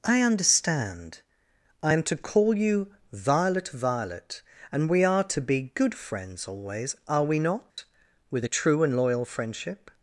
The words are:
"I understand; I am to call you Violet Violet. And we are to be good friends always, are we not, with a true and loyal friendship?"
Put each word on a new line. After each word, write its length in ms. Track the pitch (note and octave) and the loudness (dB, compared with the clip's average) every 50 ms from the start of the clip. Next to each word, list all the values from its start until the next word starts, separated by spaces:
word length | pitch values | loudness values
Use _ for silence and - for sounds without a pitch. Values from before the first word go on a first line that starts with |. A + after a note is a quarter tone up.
| - | 2
"I 200 | - A#3+ B3+ B3 | 2 2 4 4
understand; 960 | A#3+ A3+ G3 F3 - - - - E3+ D#3+ D3 A#2 G2 F2+ F2 E2+ E2 - - _ _ _ _ _ _ _ _ _ _ _ _ - | 4 2 4 4 4 4 4 4 0 0 0 -2 -4 -6 -12 -14 -16 -18 -20 _ _ _ _ _ _ _ _ _ _ _ _ 0
I 100 | D#3 | 0
am 120 | D#3 D#3+ D#3+ | 2 2 0
to 100 | - E3+ | -2 -4
call 400 | - - - - G#3+ G#3 A3 A3+ | -6 -6 0 2 4 4 4 2
you 380 | G3+ G#3+ G#3+ G#3 G3+ G3 G3 - _ _ _ | 2 2 2 2 0 -2 -4 -10 _ _ _
Violet 600 | - G2+ F#2+ C3+ C#3 D#3+ F3+ F#3+ F#3 F#3 F3+ - | -16 -4 0 2 2 2 2 0 0 -2 -4 -6
Violet. 720 | C#3+ A#2+ B2 B2+ B2 A#2+ A2 F#2 F2 F2 _ _ - - _ _ - - - - | -8 -2 -2 -2 0 -2 -4 -6 -8 -12 _ _ -16 -16 _ _ -20 -20 -16 -6
And 180 | - C#3+ D#3 D#3+ | -2 -2 0 2
we 140 | F3 F3+ F#3 | 4 4 4
are 220 | F#3 F#3 G3 F#3+ | 4 4 2 0
to 160 | F#3+ - D3+ | 0 -4 -4
be 320 | C3 A#2+ C#3 C3+ C3 B2+ _ | 0 0 0 0 0 -6 _
good 200 | - C4 B3+ - | 0 0 0 0
friends 520 | - - - A2+ G2 F#2 F#2 F#2 F2+ - | -6 -10 -8 -8 -8 -8 -10 -12 -12 -10
always, 480 | - G2 G2 G2+ G2+ G2+ A2 B2 C#3 - _ _ - | -10 -10 -10 -8 -8 -6 -6 -6 -8 -10 _ _ -2
are 160 | D3+ D3 D3 | 0 0 2
we 160 | D3 D#3 D3+ | 2 2 2
not, 420 | D#3 E3 F#3 B3 - _ _ - - _ _ _ _ _ _ _ _ _ | 2 0 -2 -2 -6 _ _ -20 -20 _ _ _ _ _ _ _ _ _
with 160 | - B2 | -4 -4
a 40 | A2+ A#2+ | -2 -2
true 340 | - - - E3 D3 D3+ | -4 0 2 2 4 4
and 140 | D#3+ C#3+ B2+ | 4 2 2
loyal 280 | B2 B2+ B2 B2 A#2+ B2 | 2 2 2 2 0 -2
friendship?" 680 | - - - A#2 A2+ A2 - - E3+ G3 - _ - _ _ | -4 -4 -6 -6 -6 -6 -8 -8 -10 -10 -10 _ -20 _ _